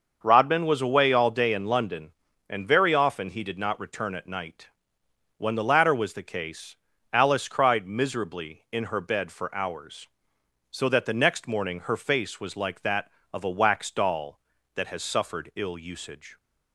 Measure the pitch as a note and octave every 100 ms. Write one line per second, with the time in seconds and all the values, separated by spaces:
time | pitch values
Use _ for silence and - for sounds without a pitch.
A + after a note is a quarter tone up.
0 | _ _ A2 A#2+ C#3 E3 D#3+ C#3+ B2+ C#3
1 | C3+ B2+ A#2+ A2+ A#2+ G2+ G2+ B2 A2 E2+
2 | D#2 _ _ _ _ G2+ G2 D#3+ F#3+ D3
3 | C#3+ - F#2+ G2 G2 F2+ G#2 G#2+ G2 -
4 | G#2+ F2+ - F#2 E2 _ - _ _ _
5 | _ _ _ _ G#2+ A2 G#2+ D3 E3 C3
6 | G#2 - F#2 F#2 E2 D#2 - - _ _
7 | _ A#2+ C#3 C#3 - - C3 A#2 F#2 A2
8 | C#3 A#2+ F#2 F2+ D#2 D#2 _ A#2 G#2 G#2
9 | E2+ G#2 F2 - F2+ G2 F#2+ D#2+ D#2 -
10 | - _ _ _ _ _ _ - C3 B2
11 | - A2+ C#3 - - G#2+ F#2+ F2 - A2
12 | - C#3 G2 - G2 G2+ G2 F2+ G#2+ G2+
13 | - _ _ G2 F#2+ F#2 G#2+ G2+ - -
14 | G2 D#2+ D2 _ _ _ _ - F2+ F2
15 | - A#2 - E2+ D#2 - G2 E2+ E2+ E2+
16 | - D2 - - _ _ _